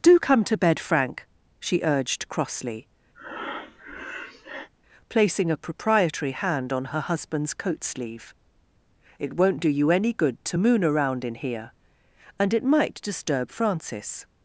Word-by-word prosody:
"Do 350 +1 +11
come 270 -8 +4
to 220 - +1
bed, 170 -5 +4
Frank," 135 -6 0 0.3
she 175 - 0
urged 140 -5 0
crossly, 120 +1 -5 2.2
placing 200 -5 +3
a 160 - +1
proprietary 165 -5 +1
hand 145 -8 -2
on 130 0 -2
her 155 +3 -3
husband's 155 -2 -3
coat 175 -5 -4
sleeve. 115 -2 -7 0.8
"It 140 - -5
won't 185 0 +3
do 160 -3 +3
you 145 +2 +3
any 210 +7 +3
good 150 - -1
to 170 - -1
moon 225 +2 +4
around 140 -5 +1
in 115 -1 -5
here 115 -4 -6 0.7
and 200 +3 +3
it 230 - +1
might 295 +2 +3
disturb 150 -10 -3
Francis." 165 - -3
160 Hz, 135 wpm, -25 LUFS, 135-200 Hz, 2.2 s, Do